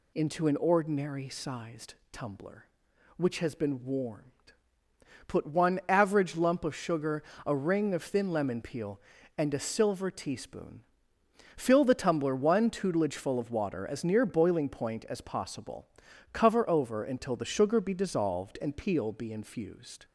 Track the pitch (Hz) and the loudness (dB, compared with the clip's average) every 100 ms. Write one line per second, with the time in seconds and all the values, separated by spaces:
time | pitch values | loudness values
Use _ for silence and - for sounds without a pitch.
0 | _ 156 156 - 156 143 151 170 156 147 | _ -4 -2 0 0 2 4 2 2 -4
1 | 143 139 135 - 147 123 113 113 - - | -4 -6 -8 -10 -8 -8 -10 -16 -18 -20
2 | _ - 120 98 - - _ _ _ _ | _ -10 -10 -10 -14 -18 _ _ _ _
3 | _ - 175 - 165 - 147 131 127 135 | _ 0 0 2 -4 0 -2 -2 -2 -2
4 | 123 98 - _ - _ _ _ _ _ | -2 -8 -20 _ -20 _ _ _ _ _
5 | - - - 180 147 160 180 185 - 190 | -20 -20 -2 -2 0 2 4 2 2 4
6 | 202 208 180 165 170 175 160 - - 165 | 6 4 2 2 2 2 -4 -6 -2 -2
7 | 156 151 - - - 143 147 202 208 175 | 0 -4 -6 -10 -2 0 2 0 0 -2
8 | - 196 202 160 139 117 - 123 101 101 | -2 -2 0 0 0 -2 -6 -8 -8 -10
9 | - - - - 147 139 - - 208 185 | -18 -20 -12 -2 -2 -2 -4 2 2 2
10 | 190 - - 131 - 90 85 113 _ _ | -4 -6 -6 -6 -8 -14 -16 -18 _ _
11 | _ _ _ _ - - - 262 247 254 | _ _ _ _ -20 -4 6 8 8 4
12 | 190 160 139 131 143 190 226 - 190 165 | 4 2 0 2 4 4 2 0 0 2
13 | 151 - 143 127 117 117 101 92 95 143 | 0 0 -2 -2 -2 -2 -2 -4 -6 -4
14 | 170 208 226 160 170 170 139 - 117 113 | 2 2 2 4 4 4 -2 -4 -6 -6
15 | - 127 - 120 95 - - - - - | -8 -10 -6 -6 -6 -10 -12 -14 -14 -20
16 | - - - - 226 233 - 165 117 110 | -20 -20 -14 2 4 4 2 2 2 -4
17 | - 127 - 120 - - 208 226 185 185 | -4 -6 -4 -6 -4 2 4 4 0 -4
18 | 190 131 101 87 98 - 151 143 214 160 | -2 0 0 -2 -6 -6 -6 -4 -2 0
19 | 110 101 117 107 104 - 92 90 - - | -2 -6 -8 -8 -8 -8 -10 -12 -18 -20
20 | - | -20